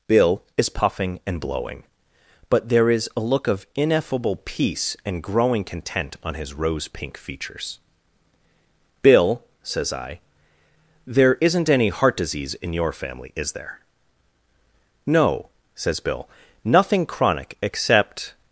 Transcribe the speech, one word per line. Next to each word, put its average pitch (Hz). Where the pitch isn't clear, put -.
Bill 98
is 120
puffing 92
and 90
blowing, 67
but 117
there 117
is 113
a 117
look 127
of 101
ineffable 135
peace -
and 87
growing 117
content 85
on 80
his 73
rose 78
pink -
features. -
"Bill," 117
says -
I, 65
"there 127
isn't 165
any 123
heart 123
disease 73
in -
your 82
family, 64
is 73
there? -
"No," 139
says 82
Bill, 67
"nothing 180
chronic 85
except -